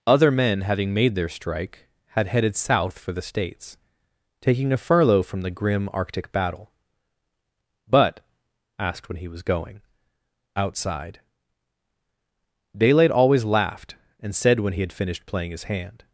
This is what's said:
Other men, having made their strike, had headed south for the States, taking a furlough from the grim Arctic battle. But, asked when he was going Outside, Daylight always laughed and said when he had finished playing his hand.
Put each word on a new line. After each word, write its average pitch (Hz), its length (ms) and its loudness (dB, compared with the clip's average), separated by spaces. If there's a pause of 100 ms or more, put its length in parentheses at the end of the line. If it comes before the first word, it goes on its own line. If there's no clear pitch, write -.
Other 143 240 6
men, 123 300 0
having 98 320 -2
made 110 220 2
their 85 140 -2
strike, - 580 -8 (200)
had 107 200 -2
headed 110 280 0
south 95 420 -2
for - 140 -10
the 90 100 -6
States, - 560 -10 (640)
taking 131 300 0
a 131 60 0
furlough 127 460 4
from 95 180 -8
the 90 100 -6
grim 101 420 -2
Arctic - 380 -6
battle. 90 400 -4 (1160)
But, 113 340 2 (580)
asked 90 300 -6
when 90 80 -8
he 87 100 -12
was 85 160 -14
going 92 380 -4 (760)
Outside, 95 640 -6 (1600)
Daylight 139 360 6
always 131 340 4
laughed 104 500 -2 (240)
and 104 160 -8
said 120 240 4
when 101 140 0
he 90 80 -4
had 92 140 -4
finished 90 320 -6
playing 85 260 -6
his 82 120 -12
hand. 98 500 -8